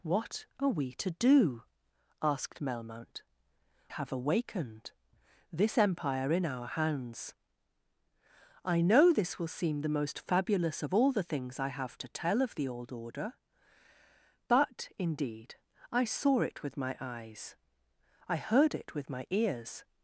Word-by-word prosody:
"What 220 - -2
are 275 -1 +2
we 135 -5 -3
to 185 - -3
do?" 185 - +5 0.6
asked 145 -3 -1
Melmount. 115 -4 -7 0.7
"Have - - -7
awakened; 140 - -2 0.6
this 205 +9 +1
empire 155 - +2
in 175 +2 +2
our 125 -5 -4
hands...." 145 -7 -3 1.3
I 175 -2 +2
know 270 - +8
this 195 - 0
will 165 -2 -4
seem 155 -4 -2
the 150 0 -1
most 145 -1 -2
fabulous 180 -3 +1
of 150 +3 -5
all 250 +7 +6
the 205 -9 -1
things 130 -5 -5
I 135 0 -1
have 130 -2 -6
to 125 - -8
tell 175 - 0
of 260 - -1
the 140 -3 -2
old 120 +1 -8
order, 120 - -7 1.1
but, 250 0 +3
indeed, 145 - -4 0.4
I 245 +1 +3
saw 270 +3 +3
it - - -2
with 145 - -6
my 130 -1 -3
eyes, 115 -4 -9 0.7
I - - +1
heard 285 +7 +4
it - - -8
with 145 -2 -5
my 130 -2 -6
ears. 185 - -1
155 Hz, 145 wpm, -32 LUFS, 130-210 Hz, 1.3 s, know